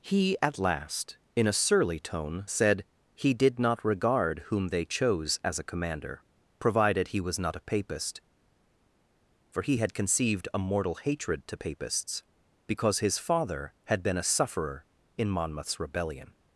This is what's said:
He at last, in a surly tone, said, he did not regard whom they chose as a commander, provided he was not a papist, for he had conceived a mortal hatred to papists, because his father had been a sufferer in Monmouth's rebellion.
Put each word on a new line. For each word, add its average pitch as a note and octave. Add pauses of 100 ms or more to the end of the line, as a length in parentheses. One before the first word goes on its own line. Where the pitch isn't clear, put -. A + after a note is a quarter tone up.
He F#3+
at D3
last, E2 (160)
in A#2
a G#2
surly G#2+
tone, E2
said, G#2 (280)
he C#3
did B2+
not A#2
regard G#2
whom G2
they E2+
chose F2
as F2
a -
commander, D#2+ (360)
provided G#2
he G2
was F2
not E2+
a -
papist, - (1300)
for F#2
he C3
had A2+
conceived G#2
a G2+
mortal F#2+
hatred A2+
to -
papists, - (420)
because G#2+
his G#2
father F#2 (100)
had G#2
been F#2
a E2+
sufferer D#2 (320)
in G#2+
Monmouth's D#2+
rebellion. D#2 (220)